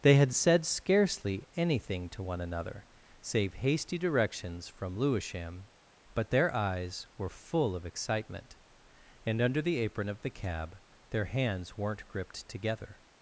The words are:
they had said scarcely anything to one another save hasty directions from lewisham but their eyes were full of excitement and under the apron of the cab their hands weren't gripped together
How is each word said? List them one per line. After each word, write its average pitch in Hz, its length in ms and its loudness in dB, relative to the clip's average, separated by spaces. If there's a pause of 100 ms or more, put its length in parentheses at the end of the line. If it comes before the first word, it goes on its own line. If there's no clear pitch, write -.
they 143 140 10
had 139 180 6
said 170 320 4
scarcely - 920 2
anything 110 540 0
to - 120 -10
one 90 180 -4
another 85 460 -6 (340)
save 104 360 0
hasty 151 420 -2
directions 110 680 0
from 92 300 -8
lewisham 95 680 -2 (480)
but 110 160 -2
their 151 240 2
eyes 92 540 -4 (100)
were 95 120 -4
full 131 460 -2
of 85 100 -6
excitement - 720 -6 (680)
and 113 160 2
under 131 200 4
the 160 160 0
apron 107 300 0
of 104 140 -6
the 135 80 -4
cab 85 480 -6 (320)
their 107 160 0
hands 101 520 -2
weren't 104 300 -4
gripped - 400 -8
together 104 520 -6 (220)